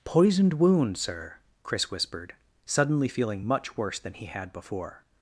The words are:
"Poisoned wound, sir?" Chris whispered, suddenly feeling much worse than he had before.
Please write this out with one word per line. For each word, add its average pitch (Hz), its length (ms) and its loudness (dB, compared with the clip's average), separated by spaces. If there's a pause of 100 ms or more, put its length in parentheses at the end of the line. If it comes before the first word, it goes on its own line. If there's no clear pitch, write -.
"Poisoned 185 480 4
wound, 156 440 4
sir?" 82 380 -8 (260)
Chris - 300 -4
whispered, 85 420 -8 (320)
suddenly 143 420 2
feeling 107 400 -2
much 127 320 -2
worse 101 220 -4
than 82 160 -10
he - 120 -12
had 95 260 -10
before. 90 500 -10 (200)